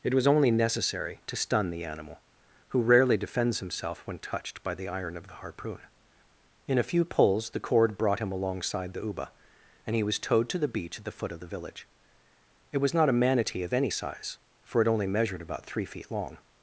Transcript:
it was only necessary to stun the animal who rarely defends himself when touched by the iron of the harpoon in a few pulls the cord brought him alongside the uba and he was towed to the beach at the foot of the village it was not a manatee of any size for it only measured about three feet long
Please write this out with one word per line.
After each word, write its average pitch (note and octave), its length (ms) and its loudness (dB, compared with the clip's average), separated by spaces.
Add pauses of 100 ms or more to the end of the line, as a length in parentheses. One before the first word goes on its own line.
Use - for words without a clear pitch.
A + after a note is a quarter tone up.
it B2 120 0
was B2+ 100 4
only C#3+ 240 6
necessary G#2+ 760 0
to - 80 -8
stun G#2+ 340 0
the E2+ 160 -6
animal D#2 360 -10 (480)
who B2+ 120 2
rarely A#2+ 360 6
defends A#2 420 -2
himself F2 480 -8
when F#2 100 -8
touched - 460 -10
by F#2 100 -4
the F#2 140 -8
iron F2+ 280 -6
of F2 120 -12
the - 80 -16
harpoon F#2 420 -10 (920)
in C3+ 120 4
a D#3 40 2
few E3+ 220 2
pulls A2 460 4
the - 80 -4
cord A2+ 400 4
brought G2+ 200 2
him G2+ 120 -4
alongside F#2 600 -4
the F#2+ 100 -6
uba G2+ 280 -6 (540)
and A2+ 100 -2
he A2 80 2
was G#2 140 0
towed A#2 320 2
to F3+ 100 -4
the D#3 80 2
beach F#2+ 300 -6
at G#2 80 -16
the A2 60 -6
foot - 200 -6
of E2 80 -10
the F2 80 -12
village F2 420 -10 (840)
it D3 60 0
was C3+ 140 2
not D#3+ 160 4
a B2 40 4
manatee A#2+ 500 2
of F2+ 100 -2
any B2 180 2
size - 500 -8 (260)
for - 180 2
it A2 60 4
only A2 180 2
measured F#2+ 360 0
about D#2+ 220 -6
three G2+ 220 -4
feet - 240 -12
long G2+ 280 -6 (240)